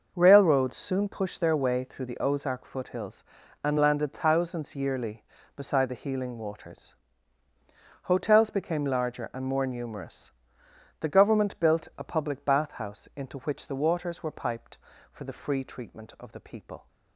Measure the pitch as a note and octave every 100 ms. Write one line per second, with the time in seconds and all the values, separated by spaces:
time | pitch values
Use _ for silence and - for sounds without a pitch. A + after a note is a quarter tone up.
0 | _ - F3+ G3+ F#3 C#3 C3 - - F#3
1 | G3+ - F#3+ - E3 D#3 C3 B2+ B2+ -
2 | B2 A#2 C#3 C#3+ C#3+ B2+ - C3+ B2 A#2+
3 | G2+ - _ - - _ D3 D3+ D3 D3
4 | D3 - D#3+ E3 E3+ E3+ D3 C#3+ C3+ C3
5 | A#2 A2 _ - - - C#3 C#3 C3 B2
6 | C#3+ C3 B2+ A#2 G#2+ G#2 F2 E2+ - _
7 | _ _ _ _ _ _ _ _ - -
8 | - F3+ G3+ G#3+ A3 G3+ - D#3 C#3+ B2+
9 | B2 B2+ A#2 C3 C3 C3+ C3 B2 A#2+ G#2+
10 | E2 - - _ _ _ _ - - _
11 | D3+ F#3+ G3+ G#3+ G#3 - D#3+ E3 - -
12 | - D#3 D3 C#3 - C#3 D#3 - G#2+ G#2+
13 | - - C3 C3+ - C#3 - C3+ D#3 F3
14 | F3 E3+ D#3+ - B2+ A#2 _ - - -
15 | - - C3 - - C#3 C3 - A2+ -
16 | A2 - A2+ G#2+ - A2 - D#2 _ _
17 | _